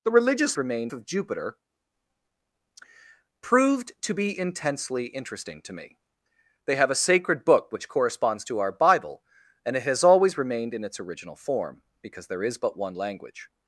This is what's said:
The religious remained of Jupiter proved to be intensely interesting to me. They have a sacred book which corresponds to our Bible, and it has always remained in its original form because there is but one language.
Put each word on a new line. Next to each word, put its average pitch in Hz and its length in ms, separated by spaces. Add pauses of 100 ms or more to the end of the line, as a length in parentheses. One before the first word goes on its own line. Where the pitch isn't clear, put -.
The 226 80
religious 247 460
remained 120 340
of 120 120
Jupiter 113 520 (1800)
proved 262 520 (100)
to 202 120
be 202 240
intensely 143 680
interesting 110 560
to - 100
me. 82 260 (680)
They 139 100
have 139 140
a 135 100
sacred 180 440
book 143 280
which - 160
corresponds 113 560
to 110 160
our 98 100
Bible, 151 520 (440)
and 123 100
it 127 60
has 131 220
always 185 340
remained 120 340
in 110 120
its 101 160
original 87 340
form 92 480 (180)
because 92 280
there 92 160
is 117 140
but 110 200
one 95 160
language. 98 540 (200)